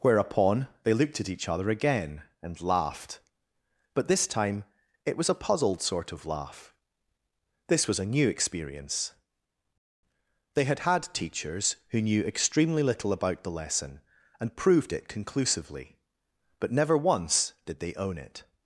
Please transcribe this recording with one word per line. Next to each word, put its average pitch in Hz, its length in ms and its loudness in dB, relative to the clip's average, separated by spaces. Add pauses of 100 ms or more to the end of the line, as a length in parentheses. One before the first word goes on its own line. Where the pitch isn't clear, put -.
Whereupon 107 640 4 (160)
they 113 100 4
looked 147 260 0
at 95 100 -4
each - 180 -6
other 92 220 -2
again 107 540 -2 (180)
and 85 180 -10
laughed; 87 600 -2 (760)
but 127 140 0
this 185 180 2
time 101 380 0 (420)
it 143 100 -2
was 165 140 0
a 180 80 2
puzzled 120 420 2
sort - 320 -2
of 82 140 -12
laugh. 76 480 -8 (920)
This 165 200 2
was 101 120 0
a 95 60 -2
new 127 220 2
experience. 73 880 -4 (1400)
They 143 80 4
had 139 160 0
had 180 340 0
teachers 82 600 -4 (140)
who 113 120 2
knew 107 220 2
extremely 156 580 2
little 117 320 0
about 92 300 -2
the 92 80 -6
lesson, 76 500 -6 (380)
and 113 160 -6
proved 175 360 4
it - 160 -6
conclusively, 92 920 -4 (600)
but - 120 -2
never 151 260 4
once 143 560 0 (140)
did 82 120 -10
they 85 140 -6
own 95 240 -4
it. - 260 -14 (220)